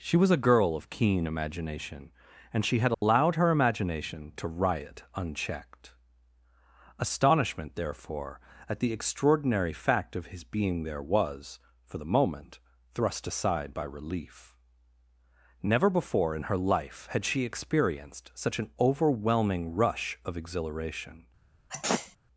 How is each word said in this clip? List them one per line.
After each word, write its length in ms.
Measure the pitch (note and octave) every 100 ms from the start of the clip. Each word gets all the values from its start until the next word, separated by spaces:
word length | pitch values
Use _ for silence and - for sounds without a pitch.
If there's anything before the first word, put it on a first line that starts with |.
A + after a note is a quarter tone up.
She 140 | - E3+
was 140 | F#3
a 160 | E3 A#2+
girl 280 | A#2+ F#2
of 140 | D#2+ -
keen 380 | - A2 F#2+ D#2+
imagination, 840 | D#2 D#2 E2 D#2+ D2+ - D2 C#2 _ - - -
and 140 | A2+
she 140 | - A#2
had 120 | B2
allowed 440 | A#2 G#2 A#2 D#3
her 160 | D#3+ E3+
imagination 840 | D#3 B2 A2 F#2 D#2+ D2 D#2+ D2+
to 120 | - E2+
riot 560 | E2 F#2 D#2+ C#2+ - -
unchecked. 800 | - F2 D2 - D2+ - - - _ _ _ _ _ _ _ _ _ - -
Astonishment, 800 | - - C#3 D#3+ B2 - D#2
therefore, 680 | - D#2+ C#2+ - D2+ C#2 C2+ - - -
at 120 | G#2+
the 140 | A#2+
extraordinary 800 | A2+ - - C#3+ D#3 C#3+ G#2+ F2
fact 420 | D#2 - A#2 -
of 180 | F#2 E2
his 100 | F2
being 400 | - G#2+ G2+ F2
there 200 | D#2 D2
was 560 | C#2+ G#2 D#2+ C#2+ D2 - _ _
for 140 | _ D#2
the 140 | D2+
moment 460 | A#2 B2+ D2 - - _ _ _
thrust 320 | - A2+ - -
aside 500 | - G#2 E2 C#2+
by 80 | -
relief. 760 | C#2+ C#2+ D2+ F2 C#2+ - - _ _ _ _ _ _ _ _ _ _ _
Never 300 | G2+ A#2 G3
before 420 | F3+ - G#2 E2
in 100 | D#2+
her 160 | - F#2
life 500 | F#2 F2+ D2 - -
had 140 | -
she 200 | - C3+
experienced 840 | A#2+ - - D#3+ A2 C#2+ D2 - -
such 260 | - - -
an 100 | G#2 -
overwhelming 960 | B2+ C#3 D#3 A#2+ G#2+ A#2 G#2+ F2+ E2
rush 420 | E2+ A2+ - - -
of 120 | - F2
exhilaration. 920 | D#2+ F2 D#2+ D#2 D#2+ - - - - _ _ _ _ - - - - _ _